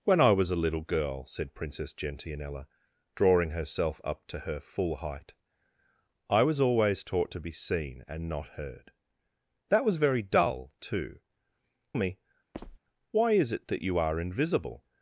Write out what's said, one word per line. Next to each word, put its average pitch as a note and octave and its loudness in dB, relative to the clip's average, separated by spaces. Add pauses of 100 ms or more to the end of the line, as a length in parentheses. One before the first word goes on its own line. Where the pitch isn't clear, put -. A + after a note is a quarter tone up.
When F#3 4
I B2+ 8
was F#2+ 4
a F2+ 2
little D#2+ 0
girl," C#2+ -2
said - -8
Princess D2+ -8
Gentianella, D2 -8 (460)
drawing F2+ 6
herself D#2+ -2
up - -6
to D#2+ -10
her D2+ -6
full E2+ -4
height," C#2+ -10 (960)
I G#2+ 4
was D3 0
always A2+ 2
taught - -2
to F2+ -6
be D#2+ -8
seen D2 -4
and E2 -6
not D2 -6
heard. C2+ -12 (760)
That A3 4
was G3 2
very C3+ 2
dull, E2+ 0
too. D#2+ -6 (760)
Me, F#2+ -2 (920)
why A3+ 2
is D3+ 4
it - -6
that - -4
you F2+ 0
are D#2+ 2
invisible F2+ -2 (180)